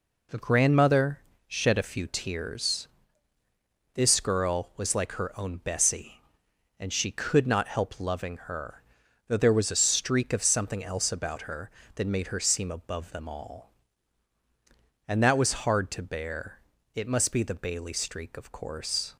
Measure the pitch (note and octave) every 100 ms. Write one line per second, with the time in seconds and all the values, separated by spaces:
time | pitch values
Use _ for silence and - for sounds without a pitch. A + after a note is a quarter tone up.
0 | _ _ _ A#2+ - A#2+ C3+ C#3+ C#3+ C#3
1 | C3+ C#3+ _ _ _ - A#2+ G#2 - -
2 | E2+ - - E2+ E2+ - - - - _
3 | _ _ _ _ _ _ _ _ _ -
4 | B2+ - - F#2 F#2 F2 F2+ - F#2+ G#2+
5 | F2+ - F#2 - F#2+ F2 - E2 - E2+
6 | - - _ _ _ _ _ _ G2 -
7 | G2+ - - D3+ C3 G#2 - - G2 -
8 | F#2 F2+ F2+ F2 - E2+ C#2+ - _ _
9 | _ _ _ A2+ A#2+ A2 G2+ - - -
10 | - B2+ A#2+ A2 - A#2+ G2+ G#2 F2+ F#2
11 | - F2+ D#2+ D#2 - D2+ F#2+ - - -
12 | G2 G2 F2+ G2 - - F#2 E2 - F2
13 | E2+ E2+ D#2+ D2 - - - _ _ _
14 | _ _ _ _ _ _ _ _ _ _
15 | - G#2+ A#2+ C3+ C3 - - G#2 F#2 -
16 | F#2 D#2+ D#2+ D#2 - - _ _ _ -
17 | A#2+ B2 - B2 G#2+ F#2 F2+ E2+ E2+ -
18 | - - E2 - - - - D#2+ - -
19 | -